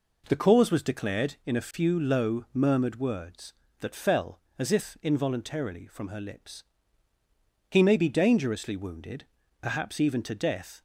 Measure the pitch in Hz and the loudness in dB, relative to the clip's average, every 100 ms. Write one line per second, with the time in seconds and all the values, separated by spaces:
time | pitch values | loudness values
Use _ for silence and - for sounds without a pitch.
0 | _ _ - 135 190 233 226 160 - - | _ _ -4 2 6 6 6 2 -2 -4
1 | 107 98 143 - - 117 - - 165 175 | -2 -2 -4 -6 -4 -4 -4 0 0 2
2 | 139 131 110 117 120 127 139 135 123 113 | 2 2 2 -2 -4 0 2 2 0 -2
3 | 131 113 85 - - _ _ _ 107 - | -4 -4 -10 -16 -20 _ _ _ -10 -2
4 | - 147 87 85 _ - 135 202 - - | 0 0 -2 -14 _ -8 -2 -2 -2 -8
5 | 160 143 139 123 - 151 120 87 95 - | -2 0 0 -4 -6 -6 -6 -8 -16 -12
6 | 104 107 101 - - - _ _ _ _ | -10 -8 -12 -14 -18 -20 _ _ _ _
7 | _ _ _ _ _ _ _ 190 185 - | _ _ _ _ _ _ _ 4 6 6
8 | 165 156 202 226 131 104 - 95 95 82 | 2 4 4 4 2 -4 -6 -8 -8 -10
9 | 85 131 - _ _ _ 123 127 - - | -12 -14 -16 _ _ _ -6 -6 -6 0
10 | 147 123 - 104 165 98 - - | 0 0 -4 -4 -2 -4 -10 -20